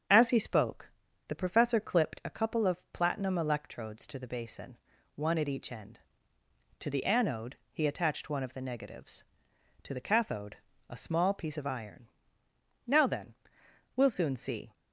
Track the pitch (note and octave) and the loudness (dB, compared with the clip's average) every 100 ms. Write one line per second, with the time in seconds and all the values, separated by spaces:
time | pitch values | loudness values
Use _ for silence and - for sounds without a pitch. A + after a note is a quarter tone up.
0 | _ G3+ A#3+ A#3 - D#3+ A#2 - - _ | _ 6 8 4 4 2 2 -4 -20 _
1 | _ _ - - F3+ A3+ A#3+ A3 - F3 | _ _ -10 -4 0 4 4 2 2 2
2 | D#3 - - - A3 A#3 G3+ F3 _ - | 2 -2 -12 -4 -2 2 0 0 _ -2
3 | F3 - F#3+ F3+ D3+ D3 - - A2 G#2+ | -2 0 -2 0 0 -2 -4 -10 -10 -8
4 | - C3 B2 B2 A2+ - - B2+ _ _ | -8 -8 -6 -8 -6 -8 -10 -16 _ _
5 | _ - D#3 E3 C#3+ C3+ - A2+ G2+ A2+ | _ -4 0 0 0 -2 -6 -10 -10 -18
6 | _ _ _ _ _ _ _ _ D3 C#3 | _ _ _ _ _ _ _ _ -4 -2
7 | - A3+ G3+ A2+ A#2 - _ - D3 - | 0 2 0 -2 -6 -12 _ -2 -2 2
8 | E3 - - C#3 C3 C3+ C3 A#2+ G#2 - | -2 -2 -4 -4 -4 -6 -6 -8 -10 -12
9 | - - - _ _ _ _ _ - C3 | -8 -8 -10 _ _ _ _ _ -10 -8
10 | - A3 A3+ A2 G#2 - _ _ _ B2 | 0 0 0 -4 -6 -14 _ _ _ -8
11 | - E3 F#3 G3+ D#3+ D3+ C3+ B2+ G#2+ E2+ | -2 0 0 0 -4 -4 -6 -6 -8 -14
12 | A2+ _ _ _ _ _ _ _ - D4 | -20 _ _ _ _ _ _ _ 0 2
13 | B3+ A#2 G2 - _ _ - _ _ - | 4 0 -6 -20 _ _ -20 _ _ 2
14 | C4+ - D#3 C3 - A2+ - _ _ | 4 4 0 0 -4 -4 -8 _ _